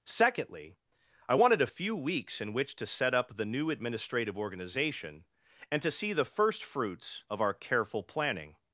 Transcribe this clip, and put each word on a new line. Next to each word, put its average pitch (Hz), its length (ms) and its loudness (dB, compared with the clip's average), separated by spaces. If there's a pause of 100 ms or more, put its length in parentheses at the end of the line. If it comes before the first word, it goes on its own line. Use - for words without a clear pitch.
Secondly, 110 720 2 (520)
I 123 60 6
wanted 226 280 8
a 127 60 6
few 196 300 -4
weeks 147 440 -4
in 107 140 -4
which 123 240 -2
to 110 100 -4
set 127 260 2
up 123 220 2
the 107 100 -2
new 139 260 -2
administrative 113 680 -2
organization 92 880 -4 (460)
and 151 100 0
to 160 100 2
see 208 220 -2
the 151 120 4
first - 380 0
fruits - 680 -6
of 104 120 -2
our 101 120 2
careful 113 500 0
planning. 95 540 -4 (160)